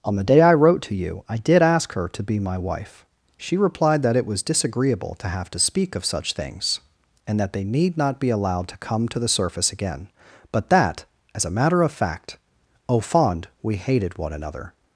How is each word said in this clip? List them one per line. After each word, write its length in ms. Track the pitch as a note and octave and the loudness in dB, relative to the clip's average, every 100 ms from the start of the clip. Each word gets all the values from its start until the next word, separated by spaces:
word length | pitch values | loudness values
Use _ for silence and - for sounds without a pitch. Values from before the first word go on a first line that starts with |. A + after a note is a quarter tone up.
On 120 | G#2+ | -2
the 80 | G2+ | -2
day 180 | G2 C#3+ | 6 8
I 140 | E3+ | 8
wrote 260 | D#3+ D#3+ F3+ | 6 4 2
to 120 | - | -2
you 280 | G2 F2 F2+ - | -6 -4 -8 -8
I 80 | A2+ | -4
did 240 | C3 F3 | 4 4
ask 320 | E3 E3 - | 6 2 -2
her 140 | C#3+ F2+ | -4 -6
to 160 | - | -6
be 160 | G#2 G#2 | -4 -2
my 180 | G2 F#2 | -2 -4
wife. 480 | F2+ E2+ G#2 - _ _ _ _ | -4 -6 -8 -20 _ _ _ _
She 180 | - | -4
replied 460 | F#3 G3 - D#3 D3+ | 0 0 2 2 4
that 140 | B2+ | 2
it 100 | B2 | 2
was 160 | A2 G2+ | 0 -4
disagreeable 720 | - D#3+ C3+ A#2+ C3+ G#2+ E2+ | -2 -2 -2 0 0 0 -4
to 120 | - F2+ | -8 -6
have 240 | F2+ F2 | -6 -6
to 80 | E2+ | -2
speak 360 | - - F#3 | -2 0 -2
of 100 | - | -4
such 280 | - D#2+ - | -4 -4 -4
things, 460 | - C2+ F#2 - - _ _ _ _ - | -6 -8 -6 -6 -6 _ _ _ _ -4
and 120 | G#2+ | -2
that 140 | G2 | 0
they 100 | G2 | -2
need 340 | G2 B2+ F3+ D#3+ | -2 0 0 2
not 220 | C#3+ C3 | -2 0
be 120 | B2+ | 0
allowed 360 | A2 G2 F2+ F2+ | 0 0 -2 -4
to 80 | - | -12
come 300 | - A2 A#2 | -4 -2 -2
to 100 | B2+ | -2
the 80 | A#2 | -2
surface 440 | - F2+ - - | -2 -2 -2 -4
again, 380 | G2 G2 C#2 F#2+ _ - - - | -2 -6 -6 -12 _ -20 -20 -4
but 200 | A#2 - | -4 4
that, 340 | F3+ G2 - - _ _ | 4 4 -4 -16 _ _
as 100 | - | -6
a 60 | E2+ | -4
matter 320 | G2 D3 F3+ | 2 2 4
of 80 | D#3+ | 0
fact, 460 | - F#2 D2+ - - _ _ _ _ - | 0 -4 -4 -12 -20 _ _ _ _ 0
au 100 | A#2+ | 0
fond 500 | - E3+ C3+ F2 F2 _ | 2 2 4 0 -8 _
we 140 | A2 | -6
hated 420 | G2+ - C3 F2+ - | -4 0 0 0 -4
one 160 | D#2 | -8
another. 400 | D#2 D2+ - - _ _ | -6 -8 -10 -14 _ _